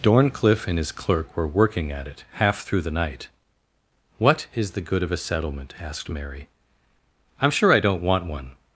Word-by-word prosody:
Dorncliffe 115 -2 +4
and 85 -3 -1
his 80 -1 -2
clerk 80 0 -3
were 85 -2 0
working 90 -3 +1
at 70 0 -9
it 75 - -15
half 100 -2 +1
through 95 - -1
the 85 0 -6
night.' 80 -5 -4 0.9
'What 145 +7 +4
is 110 -6 -3
the 100 - -6
good 95 +1 -2
of 90 - -4
a 90 - 0
settlement?' 80 -5 -5
asked - - -9
Mary. 70 -2 -10 0.9
'I'm 140 +1 +4
sure 190 +6 +5
I - - +8
don't 100 -4 +1
want 95 0 +1
one.' 70 -5 -10
90 Hz, 185 wpm, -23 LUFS, 75-105 Hz, 0.9 s, I